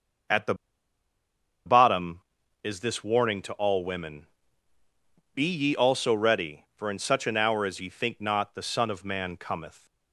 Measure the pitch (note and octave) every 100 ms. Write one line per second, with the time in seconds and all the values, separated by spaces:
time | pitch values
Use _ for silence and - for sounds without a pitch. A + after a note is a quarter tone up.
0 | _ _ _ G#2+ - F#2 _ _ _ _
1 | _ _ _ _ _ _ - B2 B2 F#2
2 | F2 E2+ _ _ _ _ G#2+ G2 A#2 -
3 | G#2 A#2+ A#2 G2+ - G2+ G2+ F#2+ F2+ F2+
4 | E2 D2 - _ _ _ _ _ _ _
5 | _ _ _ - D#3+ F3 C#3+ C#3+ B2+ C3
6 | B2+ G#2+ A2 G#2+ D#2+ D2 _ _ G#2 G2
7 | - C3+ B2 A2 A2 A2 G2 F2+ F#2 -
8 | A#2+ - G#2 G#2 G2+ - - - A2+ F#2+
9 | G2 G2 F#2 F2 - F2+ D#2 - _ _
10 | _